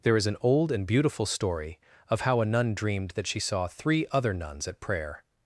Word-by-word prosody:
There 115 -2 +6
is 105 -1 +2
an 105 - -2
old 140 +6 +4
and 95 - -2
beautiful 130 0 +2
story 85 -4 -3 0.3
of - - +1
how 125 -2 +3
a - - +2
nun 115 +1 +2
dreamed 100 -2 -3
that 100 0 -5
she 110 - -1
saw 90 -3 -1
three 160 - 0
other 125 -6 +2
nuns 75 -5 -7
at - - -9
prayer. 75 -2 -5
105 Hz, 220 wpm, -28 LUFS, 90-120 Hz, 0.3 s, There